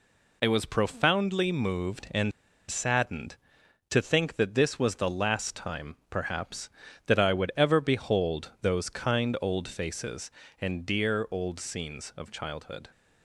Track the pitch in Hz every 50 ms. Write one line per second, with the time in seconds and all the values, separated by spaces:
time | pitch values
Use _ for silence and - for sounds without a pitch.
0 | _ _ _ _ _ _ _ _ - 113 113 110 - - - 113 104 - - -
1 | - 156 180 196 196 196 190 185 185 185 180 147 113 95 92 90 90 92 98 -
2 | - - - 104 104 107 - _ _ _ _ _ _ - - - - 123 123 123
3 | 120 - 90 78 65 - - _ _ _ _ _ _ _ _ _ _ _ - 127
4 | - - - 160 165 156 - - 110 98 104 127 147 147 - - 127 113 98 -
5 | 98 92 90 92 101 107 110 107 - - - - - 95 82 73 76 85 80 _
6 | _ _ - 98 87 - 90 82 90 _ - - - - _ - - - - -
7 | _ - 113 104 101 95 95 92 95 87 - 143 147 147 160 156 139 139 131 123
8 | - - 110 98 90 82 80 78 - - - _ - 98 92 90 87 - - -
9 | - 127 117 117 120 120 120 - - 95 92 95 90 - - - 87 82 - -
10 | - - 60 - - - _ - - - - _ 98 92 92 87 87 95 101 104
11 | 107 110 107 107 110 - 95 92 90 90 87 85 - - - 92 82 76 73 71
12 | - - - - 80 - - - 82 78 76 78 - - - - - - _ _
13 | _ _ _ _